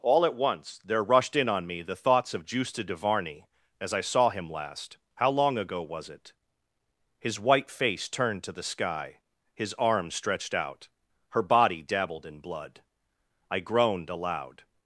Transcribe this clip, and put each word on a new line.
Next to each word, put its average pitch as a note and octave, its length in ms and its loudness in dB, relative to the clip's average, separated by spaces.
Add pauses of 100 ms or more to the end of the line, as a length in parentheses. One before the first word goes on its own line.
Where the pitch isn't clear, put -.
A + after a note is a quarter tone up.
All D3 240 4
at D3 100 0
once A#2 480 -2
there G#2+ 200 2
rushed B2+ 320 6
in C#3 120 4
on F#2+ 200 0
me F2 140 -6
the F2+ 140 -6
thoughts B2+ 380 2
of F2 120 -6
Juste A#2+ 400 -4
Duvarney F#2 600 -2 (340)
as F#2+ 140 -4
I G2 80 0
saw B2 280 4
him F#2 200 -6
last D2+ 480 -10 (180)
how C3 140 2
long C#3 280 2
ago F#2 240 -4
was D#2 280 -10
it? - 240 -18 (880)
his G#2+ 200 -4
white C#3 300 4
face G#2+ 400 -4
turned A2 340 -2
to - 80 -10
the F2 120 -10
sky, D#2 560 -6 (340)
his - 220 -6
arms A2 400 2
stretched - 400 -4
out, D2 340 -6 (400)
her A#2 140 0
body F#2+ 400 4
dabbled E2 420 -2
in D2+ 140 -12
blood. D2+ 420 -10 (680)
I F#2 80 -2
groaned G2+ 500 2
aloud. E2+ 540 -6 (220)